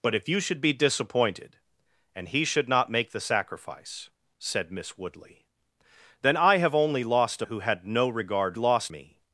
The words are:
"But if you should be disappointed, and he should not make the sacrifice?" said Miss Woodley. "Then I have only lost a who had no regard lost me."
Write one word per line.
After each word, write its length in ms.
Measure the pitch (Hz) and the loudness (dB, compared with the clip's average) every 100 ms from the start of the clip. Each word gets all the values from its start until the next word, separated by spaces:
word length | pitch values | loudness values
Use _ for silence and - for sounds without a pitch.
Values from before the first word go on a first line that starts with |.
"But 140 | 123 | 0
if 120 | 107 - | -2 -2
you 120 | 196 | -2
should 220 | - 160 | -2 0
be 120 | 151 | 0
disappointed, 840 | 135 143 - 117 123 113 85 - _ _ _ _ _ _ | 2 2 2 -2 2 2 0 -16 _ _ _ _ _ _
and 140 | 92 87 | -14 -4
he 160 | 139 | -4
should 220 | 156 151 123 | 0 -2 2
not 240 | 127 123 | 2 2
make 200 | 120 117 | -2 -2
the 80 | 107 | -8
sacrifice?" 880 | - 110 95 82 - 71 - - - _ _ _ | -2 -2 -2 -12 -12 -14 -14 -16 -16 _ _ _
said 320 | - 101 85 | -6 -6 -6
Miss 260 | 92 - - | -10 -12 -12
Woodley. 480 | 90 80 78 - _ _ _ _ _ _ - _ | -12 -12 -20 -20 _ _ _ _ _ _ -20 _
"Then 160 | 135 156 | 0 4
I 200 | 180 196 | 4 6
have 180 | 170 | 4
only 280 | 151 151 139 | 4 2 0
lost 380 | 113 120 120 - | 2 2 2 -2
a 40 | |
who 180 | 113 113 | -8 -4
had 260 | 113 98 92 | -2 -2 -2
no 220 | 117 127 | 0 0
regard 500 | 113 95 98 95 | -2 -2 -2 -2
lost 380 | 92 120 120 - | 0 0 0 -2
me." 320 | 78 71 _ _ | -12 -18 _ _